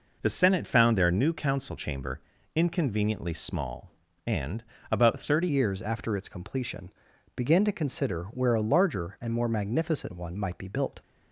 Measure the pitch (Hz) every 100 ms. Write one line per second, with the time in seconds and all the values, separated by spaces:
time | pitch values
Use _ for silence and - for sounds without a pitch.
0 | _ _ 110 - 180 180 98 123 117 104
1 | 87 90 147 160 147 139 - 76 - 69
2 | 65 67 _ _ _ - 170 - 143 104
3 | 104 107 87 78 - 85 64 62 - _
4 | _ _ - 95 67 104 - - - 107
5 | 117 - - 151 175 143 110 95 104 113
6 | - 101 - 95 90 135 123 85 90 _
7 | _ _ _ - 123 170 208 - 139 -
8 | 123 85 95 120 127 113 107 147 190 110
9 | 87 - 120 117 117 113 101 131 160 156
10 | - 90 85 92 98 - 95 117 139 -
11 | _ _ _